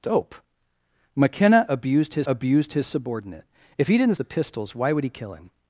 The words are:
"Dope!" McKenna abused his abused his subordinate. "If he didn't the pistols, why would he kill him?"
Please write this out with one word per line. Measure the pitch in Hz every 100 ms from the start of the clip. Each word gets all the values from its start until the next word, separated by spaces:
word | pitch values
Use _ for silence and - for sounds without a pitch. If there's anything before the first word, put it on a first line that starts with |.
"Dope!" | - 208 - - _ _ _ _ _ _ _
McKenna | - 139 - 208 226 226
abused | 131 131 143 151
his | 151 139
abused | 123 131 143 147
his | 147 135
subordinate. | 143 123 113 101 82 _ _ _ -
"If | 139
he | 233
didn't | 254 190
the |
pistols, | - - 151 - 104
why | 117 131
would | 151
he | 135
kill | - 107
him?" | 82 87 _